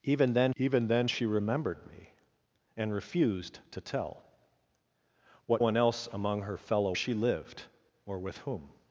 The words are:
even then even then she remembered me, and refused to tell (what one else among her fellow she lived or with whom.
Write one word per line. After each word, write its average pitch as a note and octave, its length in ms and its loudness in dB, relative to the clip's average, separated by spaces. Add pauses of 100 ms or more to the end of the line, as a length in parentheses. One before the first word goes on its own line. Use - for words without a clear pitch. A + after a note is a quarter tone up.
even C#3 300 4
then B2+ 220 4
even B2+ 320 2
then A#2+ 220 4
she A#2+ 180 -2
remembered G#2+ 640 -2
me, - 240 -20 (680)
and G#2+ 160 -2
refused G2+ 680 -2 (120)
to F#2 80 -10
tell - 440 -8 (1200)
(what A#2 180 2
one A2+ 180 4
else A#2 360 2
among G#2 300 -2
her G2+ 160 -6
fellow G#2 360 0
she B2 180 -4
lived G#2+ 500 -2 (420)
or G2 140 -8
with F#2+ 200 -8
whom. D#2 320 -10 (200)